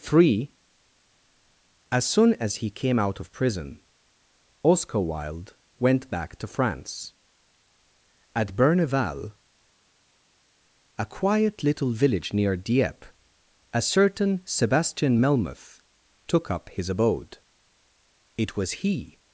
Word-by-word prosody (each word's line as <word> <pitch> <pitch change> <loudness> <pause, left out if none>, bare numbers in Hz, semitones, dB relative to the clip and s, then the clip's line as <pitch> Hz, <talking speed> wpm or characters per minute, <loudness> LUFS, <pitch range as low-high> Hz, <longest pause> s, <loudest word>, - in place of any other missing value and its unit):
Three, 150 -6 +4 1.4
As 125 0 +2
soon 220 - +6
as 110 - -3
he 115 -2 -5
came 125 +4 0
out 100 -3 -1
of - - -13
prison, 95 - -3 0.8
Oscar 165 - +3
Wilde 80 +1 -6 0.3
went 130 +1 +2
back 85 -3 -7
to - - -8
France. - - -4 1.2
At 105 -4 -2
Berneval, 135 - +2 1.6
a - - -3
quiet 210 -1 0
little 145 -3 +1
village 110 - +1
near 100 -2 +2
Dieppe, 115 +8 -1 0.6
a 120 - 0
certain 195 - +3
'Sebastian 150 -9 +2
Melmoth' 130 - 0 0.5
took - - 0
up - - -5
his 95 0 -6
abode. 110 +4 -1 1.0
It 110 -1 -3
was 95 -4 -3
he. 200 0 -3
125 Hz, 105 wpm, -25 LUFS, 100-155 Hz, 1.6 s, soon